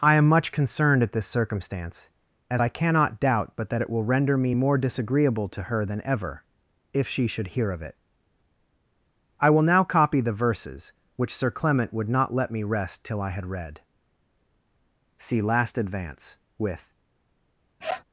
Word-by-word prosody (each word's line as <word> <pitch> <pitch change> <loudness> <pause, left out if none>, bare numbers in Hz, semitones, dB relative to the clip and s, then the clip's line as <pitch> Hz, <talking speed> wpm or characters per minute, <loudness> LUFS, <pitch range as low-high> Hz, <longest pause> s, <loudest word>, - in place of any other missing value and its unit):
I 150 0 +8
am 150 0 +7
much 165 +2 +5
concerned 145 -2 +3
at 115 - -1
this 110 -4 -2
circumstance, 100 -7 -4 0.4
as 125 -1 +1
I 120 0 +3
cannot 150 -5 +2
doubt 125 -6 +1
but 110 - -6
that 120 0 -1
it - - -2
will 115 -1 -1
render 135 +4 +2
me 130 -1 +1
more 135 +3 +3
disagreeable 130 -3 +1
to 100 - -9
her 110 +2 -2
than 105 +1 -5
ever, 115 -9 -4 0.5
if 135 -3 0
she 125 -3 0
should 110 -3 -5
hear 110 -1 -2
of 90 -3 -8
it. 80 - -12 1.4
I 145 - +6
will 155 +1 +7
now 180 +4 +6
copy 155 -4 +4
the 120 -3 0
verses, 115 -1 -3 0.2
which 125 -1 -2
Sir 130 - +1
Clement 135 -6 0
would 110 -1 -3
not 130 0 +1
let 125 -2 -1
me 110 -2 -4
rest 100 -4 -4
till 105 -3 -5
I 95 - -4
had 95 0 -7
read. 85 -5 -9 1.4
See 120 -3 -1
last 115 +2 +1
advance, 95 - -5 0.2
with - - -6
120 Hz, 170 wpm, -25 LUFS, 105-135 Hz, 1.4 s, I